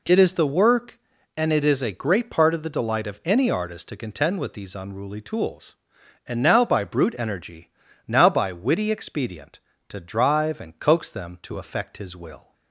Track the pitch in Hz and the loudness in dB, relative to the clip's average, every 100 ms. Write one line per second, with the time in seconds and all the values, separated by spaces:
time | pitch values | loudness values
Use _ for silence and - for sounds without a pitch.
0 | - 185 180 180 147 151 220 240 240 _ | 4 6 6 4 0 4 4 2 -2 _
1 | _ _ _ - 160 156 147 135 123 90 | _ _ _ -4 0 2 2 2 -2 -2
2 | 135 208 240 - 160 160 156 139 113 110 | 0 0 0 2 2 2 -4 -4 -2 -2
3 | 104 98 160 240 254 107 87 85 - 98 | -4 -6 0 2 2 0 -4 -8 -12 -10
4 | 110 - 156 196 135 - 95 98 98 98 | -10 -2 -2 0 -6 -8 -10 -8 -10 -10
5 | 98 104 - 226 117 73 - _ _ _ | -8 -10 -6 -4 -4 -6 -20 _ _ _
6 | _ _ - 120 139 220 247 123 101 120 | _ _ -6 0 4 4 4 0 2 0
7 | 214 - 113 95 - 82 - _ _ _ | 0 0 -4 -4 -8 -16 -20 _ _ _
8 | - 120 175 160 98 87 90 170 214 - | -2 4 4 4 -2 -2 0 0 0 -4
9 | - 151 120 82 71 - _ _ _ 101 | -4 -4 -4 -6 -16 -20 _ _ _ -12
10 | 87 110 131 151 156 151 82 - - 160 | -4 2 2 2 0 -6 -12 -2 2 2
11 | - 104 85 87 - 85 - 113 - - | 2 -8 -8 -12 -10 -10 -6 -6 -6 -10
12 | 95 87 82 71 _ _ _ | -12 -10 -14 -14 _ _ _